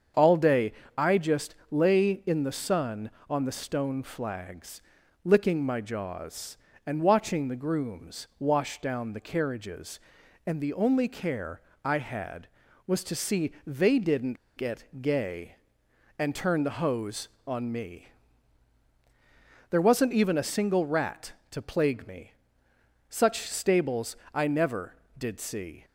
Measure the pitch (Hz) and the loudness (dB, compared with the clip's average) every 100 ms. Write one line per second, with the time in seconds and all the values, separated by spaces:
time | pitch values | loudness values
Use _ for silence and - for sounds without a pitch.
0 | _ - 156 175 156 131 110 - - - | _ 6 6 8 6 4 2 -4 -12 -2
1 | 156 196 160 147 - - _ 147 175 190 | 2 2 2 0 -2 -16 _ 2 4 6
2 | 202 196 - 160 135 - - 180 127 107 | 4 0 -2 0 0 -4 -2 0 0 -6
3 | 107 _ - 143 131 - - 147 139 135 | -10 _ -4 -2 -2 -4 -4 -2 -2 -4
4 | 131 - 113 92 92 90 - - _ _ | -8 -8 -6 -6 -10 -16 -16 -20 _ _
5 | _ _ 175 202 196 165 135 120 104 110 | _ _ 4 4 4 0 0 -2 -4 -6
6 | 95 85 80 - - - _ _ - 151 | -4 -8 -10 -12 -14 -16 _ _ -6 0
7 | 170 214 - 175 135 123 143 160 123 90 | 4 4 2 -2 -2 -4 -2 -2 -2 -8
8 | 82 - - _ 139 147 139 - 139 123 | -14 -16 -18 _ 2 2 0 -6 -4 -4
9 | 117 104 - 170 147 120 104 85 - - | -4 -8 -4 -2 -2 -4 -8 -12 -14 -18
10 | _ _ _ _ - 156 143 156 226 262 | _ _ _ _ -6 -4 -4 0 2 2
11 | 247 - 180 120 82 92 _ _ 135 147 | 0 -4 -4 -4 -6 -10 _ _ -2 -2
12 | 113 120 90 87 - _ _ _ - 185 | -2 -8 -8 -12 -18 _ _ _ -4 -4
13 | - 165 - 196 151 - - 135 196 269 | -2 -6 -2 0 -2 -6 -14 2 4 4
14 | 170 139 127 120 _ - 127 110 - 135 | 2 0 0 -6 _ -8 -6 -6 -12 -6
15 | 135 143 98 85 85 - _ _ _ _ | -2 0 -2 -6 -12 -20 _ _ _ _
16 | _ - 147 139 185 165 143 123 160 120 | _ -6 -4 -2 0 2 0 0 0 0
17 | 107 104 - _ - 123 120 117 92 87 | -4 -8 -14 _ -6 -4 -4 -4 -6 -14
18 | - _ _ _ _ _ _ _ _ _ | -20 _ _ _ _ _ _ _ _ _
19 | _ _ _ _ _ - _ 175 190 240 | _ _ _ _ _ -20 _ 4 6 6
20 | 262 220 196 160 - - 208 185 151 156 | 4 4 4 2 0 -2 2 2 2 0
21 | 120 - - - _ 147 - 180 147 117 | -2 -6 -18 -20 _ -12 -4 2 2 0
22 | 98 92 - _ _ _ _ _ _ _ | -10 -16 -18 _ _ _ _ _ _ _
23 | _ - 226 - - - - 185 143 120 | _ 2 2 2 -8 -2 4 4 2 -4
24 | 113 - - 139 151 147 160 110 87 - | -6 -12 -8 -2 0 2 0 -2 -8 -16
25 | _ - 120 101 - 110 90 - _ | _ -6 -6 -6 -8 -8 -8 -12 _